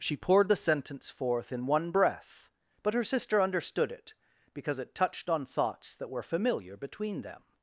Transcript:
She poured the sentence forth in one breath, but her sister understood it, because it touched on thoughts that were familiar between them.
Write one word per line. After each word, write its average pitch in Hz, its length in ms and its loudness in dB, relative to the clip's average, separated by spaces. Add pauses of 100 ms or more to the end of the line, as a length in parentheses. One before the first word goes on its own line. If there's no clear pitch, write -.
She 147 160 -4
poured 190 320 4
the - 80 4
sentence 143 540 -2
forth 120 420 -2
in 123 160 -4
one 160 240 2
breath, - 600 0 (320)
but 208 100 0
her 233 100 0
sister 214 380 2
understood 180 500 0
it, - 220 -14 (400)
because 139 260 -4
it 123 160 -10
touched - 340 0
on 156 160 0
thoughts - 480 -2
that - 160 -8
were 123 140 -4
familiar 160 540 -2
between 185 440 -6
them. 98 220 -12 (200)